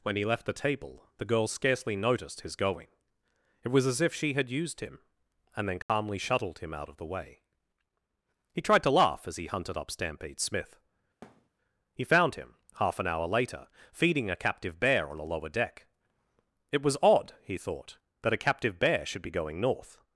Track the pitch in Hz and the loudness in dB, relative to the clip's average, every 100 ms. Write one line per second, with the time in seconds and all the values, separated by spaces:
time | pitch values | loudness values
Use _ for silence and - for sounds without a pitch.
0 | 107 104 104 117 - - 147 135 71 64 | -2 0 0 0 -2 -2 -2 -2 -8 -16
1 | _ _ 104 113 110 - 135 127 - 98 | _ _ 0 2 2 0 2 2 0 0
2 | 110 123 78 - 85 - 98 90 - _ | 2 0 -2 -12 -12 0 0 0 -8 _
3 | _ _ _ _ _ _ 120 135 131 123 | _ _ _ _ _ _ 2 4 4 2
4 | 165 - 151 139 127 131 165 - 107 - | 0 0 -2 -2 -2 -4 -4 -8 -12 -12
5 | _ _ _ _ _ - 101 92 - 110 | _ _ _ _ _ -4 -2 -4 0 0
6 | 107 98 - 127 101 - 82 78 73 76 | 0 -4 0 0 -2 -8 -10 -8 -10 -10
7 | 80 92 78 - _ _ _ _ _ _ | -8 -8 -8 -18 _ _ _ _ _ _
8 | _ _ _ _ _ - - 208 143 151 | _ _ _ _ _ -6 4 4 6 6
9 | 127 69 - 85 82 95 90 85 - - | 4 2 -8 -8 -6 -4 -4 -6 -8 -6
10 | 85 76 78 67 - 98 - - _ _ | -6 -6 -12 -6 -4 -4 -6 -18 _ _
11 | _ _ - _ _ _ _ _ _ - | _ _ -20 _ _ _ _ _ _ -10
12 | 127 170 160 - 62 _ _ - 98 - | 4 4 4 -2 -14 _ _ -2 0 0
13 | 92 82 85 113 123 - - _ - - | -2 -2 0 0 0 -6 -16 _ -20 0
14 | 170 151 107 87 113 - 95 82 127 123 | 2 4 2 -2 -2 -2 -8 0 2 4
15 | 73 78 78 82 78 113 117 - _ _ | 0 -6 -4 -4 -4 -2 -2 -6 _ _
16 | _ _ _ _ _ _ _ 143 139 135 | _ _ _ _ _ _ _ 0 0 4
17 | 196 165 - - - 92 - 73 - - | 6 6 4 -18 -8 -6 -4 -8 -10 -20
18 | _ _ 113 110 - - 120 87 139 143 | _ _ 0 2 0 0 -2 2 2 2
19 | - 101 85 85 78 82 123 110 - - | -2 -8 -4 -2 -2 0 0 0 -6 -20
20 | _ | _